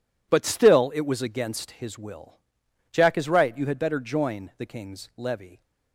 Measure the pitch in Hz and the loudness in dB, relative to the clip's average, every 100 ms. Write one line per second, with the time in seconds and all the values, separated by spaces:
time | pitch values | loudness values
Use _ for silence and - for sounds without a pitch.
0 | _ _ _ 156 - - 226 147 127 151 | _ _ _ 0 0 6 8 8 4 -4
1 | 143 123 123 117 113 110 - - 117 110 | -4 -4 -4 -6 -6 -8 -12 -14 -14 -12
2 | 104 82 - _ _ _ _ _ _ - | -14 -16 -18 _ _ _ _ _ _ 2
3 | 165 170 147 175 135 120 139 135 160 147 | 2 2 2 2 2 0 -6 -2 -4 -4
4 | 117 151 143 104 95 _ - 120 98 95 | -4 -2 -2 -6 -12 _ -12 -12 -14 -16
5 | - - 123 113 90 90 _ _ _ | -18 -10 -8 -8 -12 -20 _ _ _